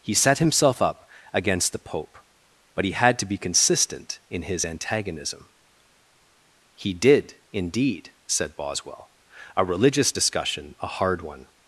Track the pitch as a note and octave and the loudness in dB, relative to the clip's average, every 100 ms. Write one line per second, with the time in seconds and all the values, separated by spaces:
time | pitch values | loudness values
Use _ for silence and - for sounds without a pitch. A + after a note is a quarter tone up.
0 | - G2+ C3+ C#3 D#3+ - C#3+ B2 F2 - | 0 2 4 4 4 4 4 4 0 0
1 | - - - G2+ F#2 F2+ - - - D#2+ | -16 -20 -4 -2 2 2 0 -4 -8 -8
2 | - - _ _ _ _ _ - F#2+ E2+ | -8 -18 _ _ _ _ _ -4 -4 4
3 | A#2+ A#2+ F#2+ G2+ F#2 E2+ - - - C#2+ | 2 2 -4 -4 0 2 2 2 0 -4
4 | - - _ F2+ E2 F2+ E2 D#2+ - A2 | -12 -16 _ -8 -4 -4 -4 -6 -4 -4
5 | G2 D#2 C#2+ - - _ _ _ _ _ | -4 -8 -10 -12 -18 _ _ _ _ _
6 | _ _ _ _ _ _ _ - G#2 F2 | _ _ _ _ _ _ _ -8 -6 2
7 | A#2 C3+ - - _ G#2 F2 A2 C#3 F2 | 6 6 2 -20 _ -6 -4 -2 -2 -4
8 | - _ - - D#2+ - C#2+ C#2+ - - | -14 _ -6 -4 -4 -6 -6 -6 -10 -16
9 | - _ _ - - - F#2 F2+ C3 C#3 | -20 _ _ -20 -6 -2 0 4 2 4
10 | C3 F#2+ - E2+ D#2+ - D2 - F#2 - | 0 0 -2 -2 -6 -8 -12 -12 -10 -2
11 | F#2 F2+ E2 C#2 B1+ _ | -2 -2 -6 -16 -20 _